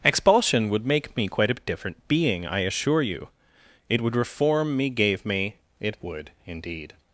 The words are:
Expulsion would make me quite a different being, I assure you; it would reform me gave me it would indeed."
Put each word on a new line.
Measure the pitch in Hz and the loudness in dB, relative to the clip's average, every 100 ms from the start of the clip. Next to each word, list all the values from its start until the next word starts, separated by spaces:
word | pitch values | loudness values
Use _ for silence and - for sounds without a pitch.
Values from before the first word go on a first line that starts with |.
Expulsion | - - - 220 - 123 107 | 2 4 6 6 4 2 2
would | 104 | 0
make | 120 151 - | 2 -2 -2
me | - 98 | -4 -2
quite | - - | 2 2
a | |
different | 127 - 87 98 - _ | 0 -4 -6 -8 -12 _
being, | 151 156 90 | 0 2 -2
I | 85 98 | -2 -2
assure | 92 - - 156 | -2 -2 0 0
you; | 123 80 - _ _ _ - _ _ | 0 -6 -12 _ _ _ -20 _ _
it | 120 | 0
would | 117 120 | 2 0
reform | 120 - 147 151 156 135 | -2 0 2 2 0 -2
me | 135 | -2
gave | 117 104 92 107 | 0 0 0 -2
me | 98 98 - _ _ | -2 -4 -8 _ _
it | 107 - | -8 -6
would | 87 78 73 _ - | -10 -10 -12 _ -14
indeed." | 80 85 82 73 - _ | -12 -10 -10 -12 -20 _